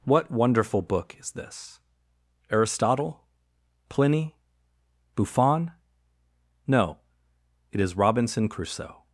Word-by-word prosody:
What 145 +5 +3
wonderful 115 -4 +2
book 90 - -4
is - - -8
this? - - -14 0.7
Aristotle? 110 - +1 0.6
Pliny? 155 +3 +1 0.8
Buffon? 150 - +2 0.9
No; - - +2 0.7
it 100 - -2
is 95 0 -2
Robinson 110 +1 +2
Crusoe." 110 - -9
120 Hz, 85 wpm, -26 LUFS, 110-140 Hz, 0.9 s, What